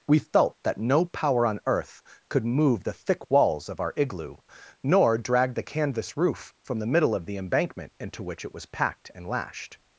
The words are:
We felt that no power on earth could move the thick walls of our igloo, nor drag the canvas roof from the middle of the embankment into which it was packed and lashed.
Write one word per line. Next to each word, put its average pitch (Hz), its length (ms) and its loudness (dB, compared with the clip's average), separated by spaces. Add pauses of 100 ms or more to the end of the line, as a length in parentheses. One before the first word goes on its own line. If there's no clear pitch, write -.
We 151 100 6
felt - 460 2
that - 160 -2
no 131 260 4
power 131 400 0
on 107 220 0
earth 95 340 -2 (260)
could 127 160 0
move 120 420 2
the 101 120 -6
thick - 340 -4
walls 101 380 2
of - 140 -6
our 82 160 -2
igloo, 87 400 -4 (440)
nor 135 360 4
drag 123 380 2
the - 140 -4
canvas 143 460 -2
roof 147 380 -2 (100)
from 113 160 -4
the 107 80 -2
middle 139 260 4
of 90 120 -2
the 101 100 -6
embankment 95 640 -4
into 98 240 -10
which 87 220 -8
it - 80 -10
was 101 100 -12
packed - 500 -6
and 87 140 -12
lashed. - 500 -8 (220)